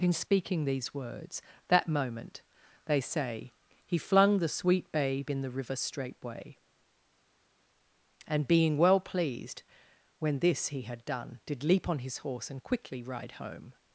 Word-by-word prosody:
In 180 -1 +4
speaking 175 -1 +1
these 135 -1 -2
words, 125 -4 -7 0.2
that 180 0 +6
moment, 130 -7 -3 0.5
they 145 -2 +3
say, 125 -4 -4 0.3
He 170 -3 0
flung 195 +3 +6
the 165 -3 +1
sweet 180 +3 +1
babe 140 -2 0
in 135 -1 -1
the 135 -1 -4
river 135 +1 -4
straightway; 125 -2 -6 1.7
And 150 -1 0
being 165 -1 +5
well 185 +5 +7
pleased 170 -9 -4 0.6
when 150 -3 0
this 175 -4 +3
he 140 -3 -6
had 120 -1 -9
done, 120 -1 -6
Did 145 -2 -5
leap 180 +4 +4
on 165 -5 0
his 130 0 -6
horse 130 -4 -6
and 135 -1 -9
quickly 230 - -4
ride 125 0 -9
home. - - -11
145 Hz, 150 wpm, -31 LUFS, 130-175 Hz, 1.7 s, well